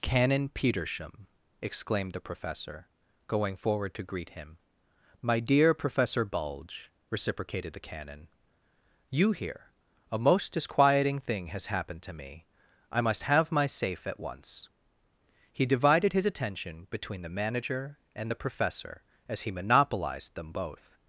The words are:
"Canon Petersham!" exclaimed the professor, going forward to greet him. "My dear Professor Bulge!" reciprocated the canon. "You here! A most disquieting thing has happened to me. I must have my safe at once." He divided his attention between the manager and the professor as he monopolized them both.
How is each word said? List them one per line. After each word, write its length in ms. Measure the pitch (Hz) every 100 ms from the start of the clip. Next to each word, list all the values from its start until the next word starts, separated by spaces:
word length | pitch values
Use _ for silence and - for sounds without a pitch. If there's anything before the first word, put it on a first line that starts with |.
"Canon 480 | - 127 127 139 139
Petersham!" 760 | - 131 98 82 - 78 - 98 _ _ _
exclaimed 520 | 107 - - 104 95
the 80 | 90
professor, 680 | - 92 82 78 - 78 - _ _ _ -
going 280 | 107 101
forward 380 | 95 113 107 98
to 100 | -
greet 260 | 92 92 85
him. 280 | 82 78 82 _ _ _ _ _ _
"My 180 | 120 117
dear 360 | 117 139 160
Professor 500 | 156 139 - 123 127
Bulge!" 680 | 107 87 76 69 73 - - _ _
reciprocated 640 | 92 - - 95 98 82
the 120 | -
canon. 420 | - 80 71 73 80 _ _ _ _ _ _ _ _
"You 200 | 135 208
here! 400 | 196 85 - - _ _ _ _
A 60 | 113
most 360 | 123 190 -
disquieting 680 | 165 - - 139 139 139 139
thing 280 | - 104 85
has 200 | 98 -
happened 340 | 98 85 82
to 120 | -
me. 340 | 80 67 76 _ _ _ _ _
I 100 | 120
must 220 | 117 107
have 280 | - 147 160
my 160 | 151 143
safe 400 | - 101 90 101
at 120 | -
once." 500 | 80 64 - - - _ _ _ _ _ _ _ _
He 140 | - 127
divided 460 | 127 143 160 196
his 120 | 190
attention 640 | 202 - 110 92 90 80 87
between 320 | 107 - 95
the 80 | 82
manager 680 | 92 107 120 - 131 139 147 _
and 160 | - 110
the 60 | -
professor 680 | 135 - 95 - - - _ _ -
as 140 | 110
he 100 | 110
monopolized 840 | 92 98 127 139 107 76 69 - -
them 180 | 80
both. 420 | 90 85 - - _